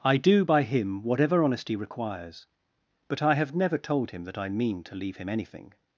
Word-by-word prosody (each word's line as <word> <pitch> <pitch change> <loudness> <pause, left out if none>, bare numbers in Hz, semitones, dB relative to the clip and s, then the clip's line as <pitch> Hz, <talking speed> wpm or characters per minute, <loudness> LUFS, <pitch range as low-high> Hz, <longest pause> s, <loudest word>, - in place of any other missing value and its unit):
I 135 +1 +5
do 195 +7 +6
by 155 -4 +5
him 100 -8 -2
whatever 150 +8 +3
honesty 125 -5 0
requires; 100 -5 -8 0.6
but 140 0 -4
I 150 0 +5
have 150 -1 -1
never 180 -2 +1
told 140 -5 -2
him 90 -1 -11
that 95 +2 -12
I 100 -1 -4
mean 100 -3 -2
to - - -15
leave 95 0 -7
him 90 - -11
anything. 105 -3 -7
120 Hz, 200 wpm, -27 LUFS, 100-150 Hz, 0.6 s, do